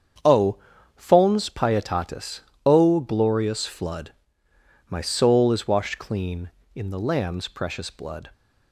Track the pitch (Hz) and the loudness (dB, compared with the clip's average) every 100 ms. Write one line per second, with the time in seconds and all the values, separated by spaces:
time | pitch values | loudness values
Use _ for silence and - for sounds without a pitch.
0 | _ _ 151 123 98 - _ _ _ _ | _ _ 4 4 4 -2 _ _ _ _
1 | - 175 190 208 - - 120 107 - 87 | 4 6 6 0 -4 -4 0 0 -2 -6
2 | 87 - - - _ _ 139 156 170 170 | -6 -12 -14 -18 _ _ 4 6 6 2
3 | 123 110 110 110 107 107 - - 87 82 | -2 0 2 0 -2 -4 -10 -8 -8 -8
4 | 76 _ _ _ _ _ _ _ _ 85 | -14 _ _ _ _ _ _ _ _ -8
5 | 82 - 123 120 120 113 - 101 - - | -6 0 4 4 2 0 0 -2 -2 -12
6 | - 104 92 87 87 _ _ - 98 92 | -8 -8 -6 -8 -12 _ _ -12 -10 -6
7 | 117 160 92 90 - - 90 - - - | -4 -4 -4 -6 -10 -8 -8 -8 -14 -14
8 | 73 80 - _ _ _ _ | -14 -12 -16 _ _ _ _